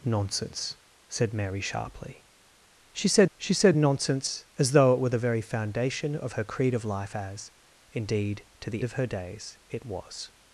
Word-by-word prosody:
"Nonsense," 105 -6 -2 0.3
said 120 -4 0
Mary 100 -3 -4
sharply. - - -7 0.7
She 205 - 0
said 200 -2 +7
she 195 - -1
said 185 -1 +7
"nonsense" 140 -1 +1
as 145 -5 +3
though 135 -4 +8
it 125 - +2
were 130 - +2
the 120 -1 0
very 115 -1 0
foundation 120 +7 -3
of 130 -9 -6
her 110 - -2
creed 130 -3 0
of 120 -2 -2
life 100 0 -5
as, 100 +1 -9 0.4
indeed, 105 -2 -3 0.2
to 110 - -8
the 115 +2 -4
of 120 - -3
her 130 +1 -2
days, 90 -4 -9
it - - -8
was. - - -10
120 Hz, 170 wpm, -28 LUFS, 105-135 Hz, 0.7 s, though